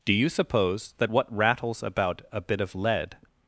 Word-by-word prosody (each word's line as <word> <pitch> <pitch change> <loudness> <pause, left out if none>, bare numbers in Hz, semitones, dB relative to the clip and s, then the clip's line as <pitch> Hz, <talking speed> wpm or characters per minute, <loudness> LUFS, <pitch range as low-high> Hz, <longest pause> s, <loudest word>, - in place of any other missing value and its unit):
Do 105 - +4
you 120 +10 +4
suppose 110 - 0
that 115 -2 +1
what 115 +1 +1
rattles 115 +1 +2
about - - -1
a - - -5
bit 105 - -2
of 95 -1 -3
lead? 110 +4 -1
110 Hz, 190 wpm, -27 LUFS, 100-120 Hz, -, Do